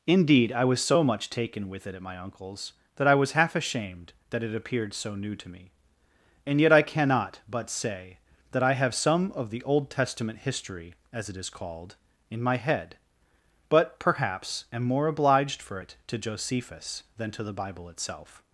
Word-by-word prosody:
Indeed, 150 -9 +6
I 125 0 +2
was 130 -1 +3
so 170 +5 +5
much 115 -7 0
taken 110 -4 -5
with 95 0 -12
it 100 -2 -9
at 95 - -14
my 95 0 -11
uncle's, 95 +1 -11 0.2
that 140 - +2
I 140 - +9
was 140 0 +3
half 165 +3 +4
ashamed 100 - -4 0.2
that 120 -1 -3
it 115 -1 -5
appeared 110 -2 -4
so 105 0 -6
new 105 +1 -7
to 90 - -15
me. 90 +1 -19 0.7
And 140 +1 +1
yet, 160 +1 +8
I 155 - +11
cannot 145 -5 0
but - - -6
say, 90 -1 -5 0.3
that 130 0 0
I 130 +1 +5
have 130 -3 +1
some 170 - +2
of 130 -5 -6
the 115 +3 -8
Old 140 +1 +1
Testament 115 -4 -3
history, 95 -10 -6 0.2
as 110 -3 -7
it 95 - -11
is 95 -1 -6
called, 85 +4 -12 0.4
in 115 +1 -7
my 125 +1 +2
head: 120 - -2 0.7
but, - - +4
perhaps, - - -1
am 120 +1 -4
more 130 +4 +1
obliged 140 -3 +3
for 100 - -10
it 95 -1 -14
to 120 - -4
Josephus 120 +3 -6
than 110 -1 -5
to 110 +1 -8
the 105 -1 -8
Bible 95 -3 -9
itself. 85 - -9
115 Hz, 190 wpm, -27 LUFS, 100-135 Hz, 0.7 s, I